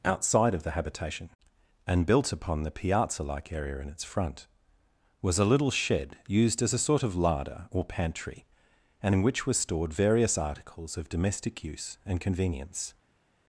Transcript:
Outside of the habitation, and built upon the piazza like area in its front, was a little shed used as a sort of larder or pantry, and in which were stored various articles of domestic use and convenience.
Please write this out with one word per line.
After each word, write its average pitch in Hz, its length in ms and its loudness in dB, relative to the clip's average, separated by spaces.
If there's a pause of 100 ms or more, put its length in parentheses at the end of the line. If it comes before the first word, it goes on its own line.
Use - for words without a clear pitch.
Outside 110 520 4
of 78 80 -4
the 80 80 -4
habitation, 78 580 -6 (560)
and 90 220 2
built 131 260 4
upon 78 300 -2
the 78 80 -4
piazza 98 500 0
like 71 300 -6
area 71 280 -6
in 69 80 -10
its 73 160 -12
front, - 440 -4 (720)
was 92 180 0
a 104 60 6
little 135 260 4
shed - 540 -2
used 107 360 4
as 120 120 2
a 123 60 0
sort 147 240 2
of 98 140 -2
larder 85 520 0
or 90 140 -2
pantry, - 640 -6 (580)
and 101 100 4
in 95 120 4
which 123 240 2
were 127 80 2
stored 80 400 -2
various 107 420 4
articles 80 600 -6
of 80 100 -8
domestic 95 560 -2
use - 400 -10
and 92 160 -2
convenience. 87 720 -2 (640)